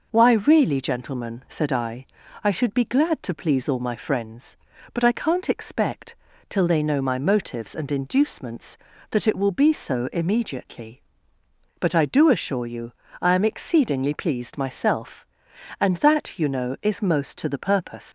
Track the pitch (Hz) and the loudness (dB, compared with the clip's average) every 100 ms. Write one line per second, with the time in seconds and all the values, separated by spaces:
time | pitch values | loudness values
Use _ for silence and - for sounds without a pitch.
0 | _ 226 240 226 214 320 214 139 135 123 | _ 4 6 6 6 4 4 0 0 -4
1 | 123 131 117 120 - - 147 127 117 117 | -4 -6 -6 -8 -10 -4 0 0 -2 -8
2 | - _ - - 208 190 240 - 233 262 | -14 _ -20 -4 -2 0 0 0 0 2
3 | 330 330 - 165 170 135 139 127 123 117 | 2 0 -4 -4 0 0 0 -2 -2 -6
4 | - 131 110 113 - - _ - - - | -2 -2 -2 -10 -12 -12 _ -20 -8 0
5 | 240 - 302 359 - - - - 180 113 | 2 2 0 0 0 -2 -2 -2 -2 -2
6 | - - _ _ _ 202 170 160 151 143 | -14 -20 _ _ _ -2 2 2 2 0
7 | 135 127 147 208 - 120 113 - 143 143 | 0 -2 0 0 -2 -8 -6 -6 -2 -4
8 | 135 262 285 - 123 117 - - _ - | 0 0 2 -2 -6 -6 -6 -6 _ -20
9 | - 214 - 190 202 185 294 302 - 123 | -4 0 0 0 -2 4 2 2 0 -2
10 | 123 - 165 226 - 135 - - 110 123 | -2 -2 0 -2 -2 -8 -10 -14 -14 -16
11 | _ _ _ _ _ _ _ _ 175 175 | _ _ _ _ _ _ _ _ 0 2
12 | 147 262 320 202 - 127 120 120 117 _ | 2 4 4 4 0 -4 -4 -6 -8 _
13 | _ - 180 180 214 - - 330 247 135 | _ -2 2 2 2 0 2 2 2 0
14 | 135 147 180 127 123 - 135 - 220 131 | -2 -2 -2 -2 -4 -4 -2 0 0 0
15 | 117 - _ _ _ - - - 196 175 | -4 -18 _ _ _ -20 -20 -2 0 4
16 | 294 311 - - 147 135 123 - 214 202 | 4 2 -4 -2 0 0 -2 -2 -2 0
17 | 196 151 139 - 151 139 - 202 - 107 | 2 2 0 -4 -4 -2 0 0 -2 -8
18 | - | -6